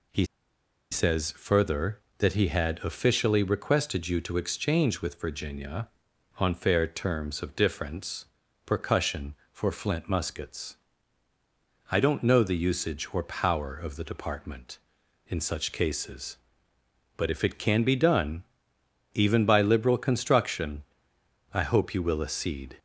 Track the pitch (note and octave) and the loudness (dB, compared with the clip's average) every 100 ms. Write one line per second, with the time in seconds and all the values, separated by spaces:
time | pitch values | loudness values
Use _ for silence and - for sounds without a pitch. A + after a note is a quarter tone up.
0 | _ - F2+ _ _ _ _ _ _ - | _ 0 0 _ _ _ _ _ _ 0
1 | E2+ D#2+ D#2+ - - G2+ G2 D2 F2+ G#2+ | 2 2 -2 -10 4 4 4 0 -2 -6
2 | _ _ G2 F#2+ F2+ E2+ E2 E2+ F2 - | _ _ 0 2 0 2 0 -2 -6 0
3 | B2+ A#2 A2+ G#2+ F#2+ G2+ - D3 C#3+ F#2 | 0 2 2 2 2 -2 2 0 2 -6
4 | E2 F2 - F2 F2 - - D#3+ C#3+ - | -2 -2 0 -4 -4 -6 0 2 2 0
5 | E2+ - E2+ D2 D2+ C#2+ C#2 G2 A#2 _ | -6 -4 -8 -6 -8 -8 -6 -6 -8 _
6 | _ _ _ - F#2 F2 G2+ E2+ D#2+ - | _ _ _ -2 0 2 2 2 2 -2
7 | F#2+ D#2+ D2+ - D2 - G2+ - D2 E2 | -2 -2 -4 -6 -8 2 0 2 -8 -8
8 | - - - _ _ _ - G#2 - G2+ | -10 -12 -16 _ _ _ -2 -2 2 2
9 | - D2+ C#2+ - _ - G#2 F2 G#2 E2+ | 2 -4 -8 -12 _ -4 -4 -2 -4 -4
10 | E2+ F#2 E2 - C#2+ - - - _ _ | 0 -2 -2 -8 -12 -12 -14 -16 _ _
11 | _ _ _ _ _ _ _ _ _ F#2+ | _ _ _ _ _ _ _ _ _ 2
12 | C3+ C3+ A#2+ B2+ G2 F2 F2 E2+ E2 C#2+ | 2 2 4 4 4 2 0 0 -4 -6
13 | - F#2 - - F#2 D#2+ C#2+ C#2+ E2 C#2+ | -4 -4 -4 -2 0 0 -4 -8 -8 -8
14 | E2 - - C#2+ - C2+ B1+ - _ _ | -8 -6 -6 -6 -8 -14 -16 -20 _ _
15 | _ _ _ E2+ - D#2+ - - E2+ D2+ | _ _ _ -4 -4 -4 -6 -2 -2 -2
16 | - C2+ - - _ _ _ _ _ _ | -8 -12 -14 -16 _ _ _ _ _ _
17 | _ - D#2+ E2 G2 - - G#2+ A#2 C3 | _ -6 -4 0 -2 0 0 2 2 4
18 | D#3+ B2+ D2+ E2 - _ _ _ _ _ | 4 4 0 -6 -12 _ _ _ _ _
19 | _ - G#2 A2+ G#2+ G#2 G2+ A2+ A#2+ B2 | _ 0 4 4 6 6 6 4 4 2
20 | C3 A#2+ - C3+ - - D2+ D2 - _ | 2 0 4 2 2 -4 -4 -6 -14 _
21 | _ _ _ _ _ G2 E2+ A#2 - F#2+ | _ _ _ _ _ -4 2 2 2 -2
22 | E2+ D#2 D2 - F2+ C#2 C2 - | 0 -2 -4 -4 -6 -6 -10 -14